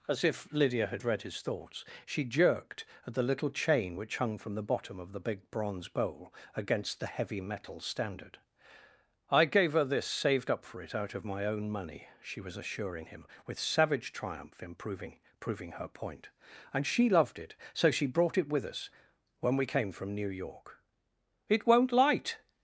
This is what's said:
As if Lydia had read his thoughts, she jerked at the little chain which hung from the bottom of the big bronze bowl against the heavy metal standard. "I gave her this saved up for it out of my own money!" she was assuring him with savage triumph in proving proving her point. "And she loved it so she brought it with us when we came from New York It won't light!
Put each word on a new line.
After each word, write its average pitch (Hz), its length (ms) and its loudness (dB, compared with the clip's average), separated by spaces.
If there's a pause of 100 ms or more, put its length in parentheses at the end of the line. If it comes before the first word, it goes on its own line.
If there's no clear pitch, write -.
As 135 160 0
if - 280 0
Lydia 123 360 2
had - 160 -6
read 117 180 0
his - 200 -8
thoughts, 85 440 -6 (200)
she - 180 -4
jerked 127 640 2 (200)
at 117 80 -8
the 123 100 2
little 135 280 0
chain 98 460 2
which 101 220 -6
hung 110 220 0
from 104 160 -8
the 107 80 -2
bottom 107 380 -4
of 90 120 -10
the 101 80 -8
big 98 300 -6
bronze 101 380 -4
bowl 90 440 -4 (220)
against 104 460 -2
the 113 80 -6
heavy 104 340 -4
metal 95 380 -8
standard. - 580 -6 (920)
"I 156 160 6
gave 170 260 4
her 151 120 4
this 131 220 0
saved 139 460 2
up 110 120 0
for 92 180 -12
it 87 120 -10
out 104 220 -4
of 92 80 -4
my 98 220 -2
own 107 260 -2
money!" 85 340 -6 (160)
she - 180 -10
was 92 160 -8
assuring 90 500 -6
him - 200 -16 (220)
with - 100 -6
savage 151 540 2
triumph 78 500 -10
in 87 140 -10
proving - 440 -8 (200)
proving 92 320 -6
her 90 160 -10
point. - 420 -10 (420)
"And 139 140 0
she 240 240 4
loved 160 300 6
it 82 160 -12 (180)
so 165 160 6
she 143 160 2
brought 165 320 4
it 143 120 2
with 139 160 2
us - 240 -8 (500)
when 127 160 2
we 135 100 2
came 113 300 0
from 98 200 -6
New 104 160 -2
York - 540 -10 (640)
It 214 200 2
won't 240 260 6
light! 262 480 2 (240)